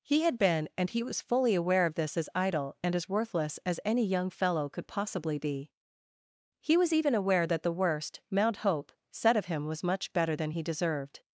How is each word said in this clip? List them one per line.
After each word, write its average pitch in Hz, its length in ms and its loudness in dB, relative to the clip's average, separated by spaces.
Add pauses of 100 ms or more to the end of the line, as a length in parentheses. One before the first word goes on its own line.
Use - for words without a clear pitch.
He 302 200 0
had 320 160 2
been 165 300 2 (100)
and 180 120 0
he 233 140 -2
was 247 180 -6
fully 247 340 2
aware 180 300 2
of 160 100 -2
this 156 220 -2
as 160 160 -4
idle 175 500 -2
and 175 120 0
as 175 120 -2
worthless 185 580 -2
as 175 200 -2
any 240 180 2
young 185 260 0
fellow 170 380 0
could 160 200 -8
possibly 160 500 -4
be; 143 340 -4 (880)
he 320 180 2
was 349 140 4
even 302 240 2
aware 185 320 2
that 165 160 0
the 170 80 2
worst 170 580 -2
Mount 208 280 0
Hope 160 340 0 (200)
said 233 260 2
of 202 80 -2
him 151 200 -2
was 156 180 -4
much 180 300 -2
better 165 220 0
than 156 160 -4
he 165 120 -4
deserved. 151 580 -4 (180)